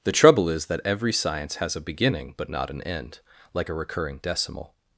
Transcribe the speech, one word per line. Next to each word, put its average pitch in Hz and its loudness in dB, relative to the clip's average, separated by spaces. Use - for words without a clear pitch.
The 98 0
trouble 110 8
is 82 -2
that 85 -2
every 104 0
science 76 -4
has 85 -4
a 80 -8
beginning 78 -2
but 76 -8
not 69 -4
an 73 -8
end, 80 -8
like 87 -2
a 85 -6
recurring 78 -6
decimal. 76 -6